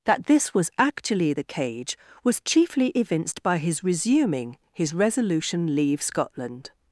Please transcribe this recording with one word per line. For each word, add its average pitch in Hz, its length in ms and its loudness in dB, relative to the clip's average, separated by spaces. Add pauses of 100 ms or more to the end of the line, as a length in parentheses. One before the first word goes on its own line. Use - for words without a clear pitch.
That 214 200 2
this 294 280 4
was 175 240 2
actually 202 560 0
the 143 120 -2
cage 127 540 -8 (260)
was 247 180 2
chiefly 285 500 2
evinced 175 520 -2
by 180 160 0
his 156 240 -2
resuming 180 760 0 (140)
his 160 220 -4
resolution 175 800 0
leave 147 280 0
Scotland. 127 680 -6 (220)